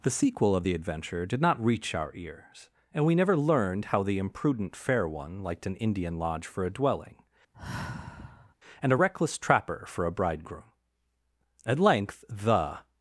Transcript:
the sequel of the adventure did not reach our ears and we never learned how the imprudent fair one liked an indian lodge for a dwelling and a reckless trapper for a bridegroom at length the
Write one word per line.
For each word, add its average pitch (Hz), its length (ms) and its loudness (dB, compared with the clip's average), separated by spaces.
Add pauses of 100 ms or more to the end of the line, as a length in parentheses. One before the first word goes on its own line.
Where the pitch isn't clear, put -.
the 131 80 0
sequel 120 440 4
of 87 100 0
the 90 120 2
adventure 82 520 -4
did 123 140 -2
not 156 220 2
reach 113 300 0
our 78 220 -4
ears - 560 -16 (240)
and 151 100 0
we 170 120 4
never 185 200 4
learned 110 500 2
how 98 180 2
the 98 140 0
imprudent 101 580 -2
fair 113 320 0
one 78 340 -8
liked 90 240 -6
an 95 100 -4
indian 92 420 -2
lodge 82 280 -4
for 95 180 -6
a 90 80 -4
dwelling 120 520 -2 (1600)
and 135 80 2
a 131 60 6
reckless 156 440 2
trapper - 500 2
for - 180 -2
a 85 60 0
bridegroom 80 600 -4 (960)
at 127 140 2
length 135 500 2
the 101 540 0 (160)